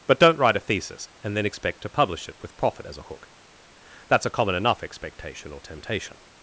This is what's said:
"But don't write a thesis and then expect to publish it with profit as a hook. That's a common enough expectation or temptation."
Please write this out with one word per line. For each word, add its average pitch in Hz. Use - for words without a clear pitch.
"But 135
don't 165
write 117
a -
thesis -
and 104
then 104
expect -
to 104
publish 98
it -
with -
profit -
as 76
a 73
hook. -
That's -
a 117
common 98
enough 104
expectation 76
or 71
temptation." -